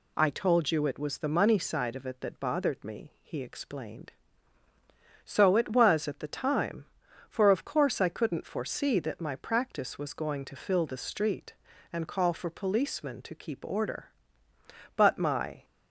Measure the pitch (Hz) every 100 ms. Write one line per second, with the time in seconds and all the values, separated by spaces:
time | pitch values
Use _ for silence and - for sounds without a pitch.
0 | _ - 151 - 190 170 156 160 147 123
1 | 147 - 151 160 214 208 - 151 123 123
2 | 127 127 127 - 131 151 175 - 104 107
3 | 147 _ _ 151 127 - - 143 113 110
4 | - _ _ _ _ _ _ _ _ _
5 | _ - - - 196 208 240 240 226 156
6 | - - 156 - 262 254 131 - 139 _
7 | _ - - - 208 185 - 311 285 -
8 | 180 - 226 165 - 151 - - 277 220
9 | 156 - 160 131 - 226 254 - 127 -
10 | 143 - 156 143 135 135 - 185 156 131
11 | - - 214 151 - _ _ - - 170
12 | 165 - 180 165 170 - 190 208 285 -
13 | 135 113 - 165 - 139 - 208 214 -
14 | - _ _ _ _ _ - - - -
15 | 120 - 165 131 - - _ _ _